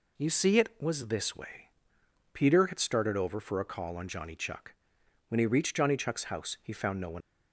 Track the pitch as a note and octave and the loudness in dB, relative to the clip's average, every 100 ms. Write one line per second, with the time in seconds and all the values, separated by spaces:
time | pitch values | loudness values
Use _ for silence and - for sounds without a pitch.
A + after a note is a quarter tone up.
0 | _ _ D3+ - F#3+ G#3+ A3 - D3+ D3+ | _ _ -2 2 4 4 4 -2 -4 -4
1 | A2+ G#2+ - - - - - _ _ _ | -2 -2 -2 -8 -14 -16 -20 _ _ _
2 | _ _ _ - C#3 F3 F#3 - - A#2+ | _ _ _ 2 6 6 4 -2 0 2
3 | G#2+ G2 F2+ G#2 - F#2+ G2 - E2+ F2 | 2 0 -2 -4 -4 -4 -2 -6 -6 -6
4 | F2+ F#2 D#2+ D#2+ - - - _ _ _ | -6 -8 -10 -8 -8 -8 -16 _ _ _
5 | _ _ _ A2+ A2+ B2+ E3+ - C#3+ C#3 | _ _ _ 0 4 2 2 0 2 2
6 | - - - E2 - - - G#2+ G#2 F#2+ | -2 -6 -6 -8 -8 -12 -10 -4 -2 -2
7 | F2+ E2+ - _ _ | -6 -8 -14 _ _